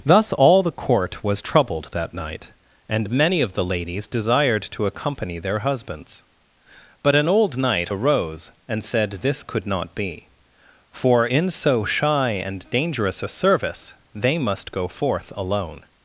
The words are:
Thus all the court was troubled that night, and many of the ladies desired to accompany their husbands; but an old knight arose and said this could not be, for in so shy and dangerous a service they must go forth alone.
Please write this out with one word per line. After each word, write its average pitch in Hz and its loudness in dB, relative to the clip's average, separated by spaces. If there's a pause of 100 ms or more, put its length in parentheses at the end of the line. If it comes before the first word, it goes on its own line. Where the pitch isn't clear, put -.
Thus 190 6
all 175 6
the 170 0
court - 0
was 101 0
troubled 101 2
that 82 -4
night, 78 -10 (360)
and 107 0
many 156 2
of 101 0
the 98 0
ladies 90 -4
desired 117 0
to 104 -2
accompany 95 -4
their 95 -4
husbands; 104 -6 (800)
but 143 4
an 151 4
old 196 2
knight 104 0
arose 101 -2 (160)
and 110 -4
said 107 0
this 113 -4
could - -6
not 90 -4
be, 92 -8 (640)
for 120 4
in 139 2
so 127 2
shy 139 0
and 95 -6
dangerous 120 0
a 101 -4
service - 0 (200)
they 127 0
must 110 -2
go 92 -2
forth 104 -4
alone. 92 -4 (180)